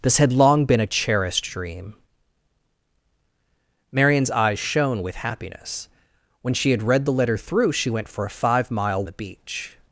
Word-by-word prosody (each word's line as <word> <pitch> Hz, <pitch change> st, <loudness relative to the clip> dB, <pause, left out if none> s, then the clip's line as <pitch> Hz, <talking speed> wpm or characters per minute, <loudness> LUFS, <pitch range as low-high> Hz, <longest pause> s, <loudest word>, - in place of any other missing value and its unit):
This 130 Hz, -1 st, +6 dB
had 145 Hz, -4 st, +4 dB
long 140 Hz, +2 st, +6 dB
been 125 Hz, -4 st, +4 dB
a 110 Hz, -, 0 dB
cherished 95 Hz, -4 st, 0 dB
dream. 90 Hz, +3 st, -10 dB, 2.0 s
Marian's 135 Hz, -1 st, +3 dB
eyes 110 Hz, -2 st, +1 dB
shone 130 Hz, -, -1 dB
with 90 Hz, 0 st, -8 dB
happiness. -, -, -8 dB, 0.5 s
When 125 Hz, +1 st, -2 dB
she 135 Hz, +2 st, +1 dB
had 120 Hz, -4 st, +1 dB
read 130 Hz, +5 st, +2 dB
the 145 Hz, -, +1 dB
letter 125 Hz, -4 st, +1 dB
through, 175 Hz, -, 0 dB
she 135 Hz, -, -1 dB
went 110 Hz, -2 st, -4 dB
for 105 Hz, -, -6 dB
a -, -, -8 dB
five 120 Hz, +3 st, 0 dB
mile 100 Hz, -3 st, -2 dB
the -, -, -12 dB
beach. 105 Hz, -5 st, -11 dB
120 Hz, 165 wpm, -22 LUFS, 105-135 Hz, 2.0 s, This